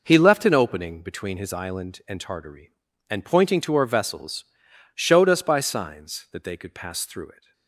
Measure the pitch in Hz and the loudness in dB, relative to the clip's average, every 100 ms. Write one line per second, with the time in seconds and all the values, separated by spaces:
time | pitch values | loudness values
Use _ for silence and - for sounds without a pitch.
0 | - 165 185 208 220 147 120 92 85 85 | 6 6 8 6 4 4 2 -2 -8 -10
1 | 87 - 101 95 98 90 92 95 92 92 | -14 -10 -8 -6 -8 -8 -6 -8 -10 -14
2 | - 95 - 90 78 73 73 _ _ _ | -12 -12 -8 -10 -12 -20 -20 _ _ _
3 | _ 104 - 175 190 180 151 151 127 117 | _ -8 0 2 2 0 0 0 2 0
4 | 98 76 71 - _ _ _ - _ - | -2 -10 -14 -14 _ _ _ -20 _ -8
5 | - 170 185 175 - 147 139 117 82 76 | 4 6 6 2 0 -2 -2 -6 -8 -14
6 | 76 - _ 95 92 87 90 - 90 85 | -14 -16 _ -12 -10 -12 -14 -14 -12 -10
7 | - - 78 - _ _ | -10 -12 -16 -18 _ _